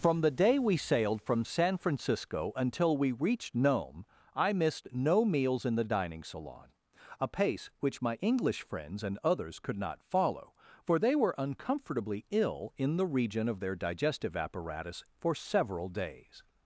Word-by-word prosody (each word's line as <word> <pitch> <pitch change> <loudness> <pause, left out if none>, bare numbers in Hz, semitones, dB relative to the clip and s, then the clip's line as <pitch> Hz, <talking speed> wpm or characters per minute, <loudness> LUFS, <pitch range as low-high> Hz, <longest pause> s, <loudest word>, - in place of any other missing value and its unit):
From 165 -1 +4
the 155 -1 +5
day 210 - +5
we 220 -10 +3
sailed 110 -6 +1
from 115 0 0
San 175 +8 +2
Francisco 175 -7 -2
until 145 +5 +2
we 140 -1 +2
reached 170 - -1
Nome 120 - +1 0.3
I 195 - +3
missed 165 -6 0
no 155 - +4
meals 130 - +2
in 120 -4 +1
the 115 - +2
dining 95 -7 -2
salon, - - -12 0.5
a - - 0
pace - - -1
which 140 -2 -1
my 120 -2 0
English 230 - +1
friends 90 +8 -8
and 100 0 -4
others - - 0
could - - -5
not - - -5
follow, - - 0 0.3
for 170 - +5
they 230 +10 +4
were 295 -6 +3
uncomfortably 135 - -3
ill 215 0 0
in 140 +4 0
the 190 - +3
region 115 - 0
of 115 -5 -2
their 95 0 -3
digestive 85 - -2
apparatus 85 0 -6 0.2
for - - 0
several 85 +2 -1
days. 90 - -8
130 Hz, 165 wpm, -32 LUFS, 105-170 Hz, 0.5 s, the